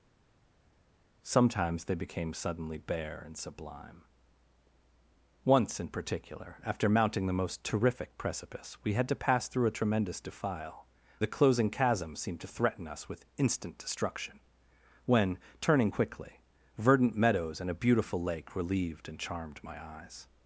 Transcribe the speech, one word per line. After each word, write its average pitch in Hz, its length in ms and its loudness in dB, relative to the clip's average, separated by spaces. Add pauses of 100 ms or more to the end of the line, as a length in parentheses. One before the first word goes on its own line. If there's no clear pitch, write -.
(1200)
Sometimes 95 640 2
they 95 100 0
became 85 380 -6
suddenly 80 460 -6
bare 78 400 -6
and 80 180 -14
sublime. 76 720 -14 (1400)
Once, 127 360 4
in 85 80 -6
particular, - 760 -8
after 107 240 0
mounting 107 380 4
the 92 60 0
most 92 320 -2
terrific - 520 0
precipice, - 680 -8
we 107 100 0
had 123 160 0
to - 60 0
pass - 340 0
through 123 180 0
a 110 100 0
tremendous 107 440 0
defile, 85 680 -8 (340)
the 107 60 2
closing 120 440 4
chasm 92 440 0
seemed - 260 -8
to - 60 -10
threaten 110 400 -2
us 76 220 -12
with - 180 -12 (100)
instant 120 420 -2
destruction, - 600 -6 (640)
when, 101 340 4 (220)
turning 131 300 4
quickly, - 540 -4 (340)
verdant 123 400 6
meadows 98 440 2
and 90 100 -2
a 87 40 -2
beautiful 107 480 2
lake 85 340 -4
relieved 87 520 -2
and 80 120 -12
charmed 82 420 -8
my 78 200 -12
eyes. 80 460 -14 (180)